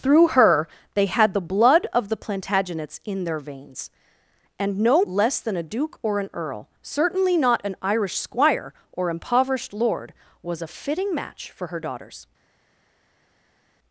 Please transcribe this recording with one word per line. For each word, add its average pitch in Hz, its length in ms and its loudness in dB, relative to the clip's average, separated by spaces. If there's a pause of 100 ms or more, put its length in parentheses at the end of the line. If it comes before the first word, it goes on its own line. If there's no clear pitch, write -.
Through 302 280 6
her 175 380 6 (280)
they 202 100 2
had 208 280 2
the 196 80 0
blood 226 520 4
of 214 160 0
the 214 80 -2
Plantagenets 190 880 -4
in 196 180 -4
their 165 160 -2
veins; 135 520 -12 (680)
and 202 220 -2
no 262 260 4
less 196 360 0
than 202 160 -4
a 170 80 -2
Duke 247 380 -6
or 208 180 -2
an 196 120 -6
Earl 139 380 -8 (120)
certainly 370 560 0
not 254 260 2
an 196 180 -4
Irish 202 360 -2
squire 226 560 -2 (180)
or 180 180 -2
impoverished 254 640 -2
lord 190 400 -2 (280)
was 170 200 -6
a 160 60 -6
fitting 359 460 -4
match - 380 -8
for 175 160 -10
her 170 120 -6
daughters. 127 480 -10 (1600)